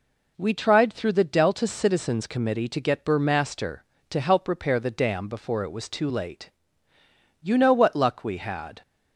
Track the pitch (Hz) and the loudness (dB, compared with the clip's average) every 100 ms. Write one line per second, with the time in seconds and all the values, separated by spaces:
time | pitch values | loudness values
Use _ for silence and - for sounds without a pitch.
0 | _ _ _ - 202 214 - 214 233 - | _ _ _ -6 -4 0 4 6 4 0
1 | 220 190 175 165 160 - 220 - 202 180 | 0 2 2 4 4 2 -4 0 0 0
2 | - 117 - 123 110 110 120 151 139 143 | 0 -4 -4 -4 -2 -2 -4 -4 -2 -2
3 | - 151 147 147 143 - 92 69 _ _ | 0 0 2 0 -2 -6 -8 -8 _ _
4 | _ 156 135 185 - 170 147 123 123 110 | _ -6 2 2 2 -4 -2 -2 -2 -2
5 | 123 95 101 113 - 113 90 101 - - | -2 -2 -6 -10 -4 -4 -4 -8 -12 -6
6 | 151 120 90 76 - _ _ _ _ _ | -4 -4 -6 -12 -20 _ _ _ _ _
7 | _ _ _ _ 165 247 262 254 226 147 | _ _ _ _ -2 2 4 6 4 4
8 | 127 - 117 90 110 87 78 - _ _ | 0 0 -8 -8 -8 -10 -12 -16 _ _
9 | _ | _